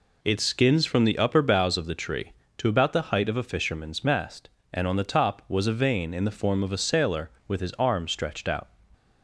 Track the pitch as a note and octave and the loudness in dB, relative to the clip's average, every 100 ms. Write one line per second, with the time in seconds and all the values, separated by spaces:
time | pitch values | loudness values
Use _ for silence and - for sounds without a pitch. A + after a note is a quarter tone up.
0 | _ _ G#2 G#2+ - - B2 D#3 D3 B2+ | _ _ -2 0 -2 4 4 4 2 4
1 | A2 - G#2+ D#3 C3+ G2 F#2 F2+ E2 E2 | 4 4 2 2 4 2 2 0 -4 -6
2 | - C#2 - - _ - A#2 A2+ C#3 E3+ | -4 -6 -6 -16 _ -2 0 2 2 0
3 | D#3 G2+ G#2 A#2 - F2 - D#2+ D#2 D#2+ | 0 -2 0 -2 -4 -4 -4 -6 -8 -4
4 | C3+ B2 - - - _ _ - F#2 F#2+ | 0 -2 -4 -14 -20 _ _ -2 0 0
5 | G2 D#3+ A#2+ - - F#2+ G#2+ A2+ C3+ G#2+ | 0 2 2 -2 -4 0 0 0 0 0
6 | E2 F2 G#2 - G2+ G2 F#2+ F#2+ - D#3+ | -2 -2 -2 0 0 0 0 -2 0 2
7 | C3 D#2+ D#2 _ - G2 F2+ - B2+ G2 | 2 -2 -6 _ -6 -4 -4 -2 0 0
8 | E2 - D#2 - - D2+ - _ _ - | -2 -4 -6 -4 -4 -4 -6 _ _ -20
9 | _ _ | _ _